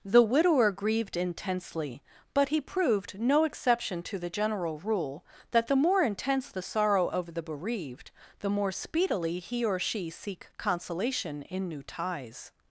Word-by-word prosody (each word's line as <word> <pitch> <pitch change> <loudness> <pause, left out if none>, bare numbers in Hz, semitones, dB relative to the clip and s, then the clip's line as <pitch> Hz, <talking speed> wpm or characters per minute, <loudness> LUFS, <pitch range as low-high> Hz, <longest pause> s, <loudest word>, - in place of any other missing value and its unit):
The 240 +5 +8
widower 265 -2 +5
grieved 215 +2 -1
intensely; 175 -5 -3 0.3
but 280 -1 +4
he 310 +1 +2
proved 240 - 0
no 280 +7 +5
exception 240 - +1
to 195 +3 -5
the 175 -1 -5
general 190 -6 -1
rule 175 -6 -2 0.3
that 230 -1 +4
the 275 - +3
more 355 +8 +5
intense 265 - 0
the 185 - -6
sorrow 205 -3 +3
of 170 -2 -4
the 165 - -3
bereaved 160 - -6 0.3
the 200 - -2
more 200 -1 +1
speedily 185 - 0
he 240 +7 -4
or 205 -5 +2
she 180 -1 -1
seek 185 +3 -9
consolation 175 - -2
in 185 +2 -4
new 150 -4 -8
ties. 140 -11 -6
200 Hz, 155 wpm, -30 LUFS, 175-240 Hz, 0.3 s, The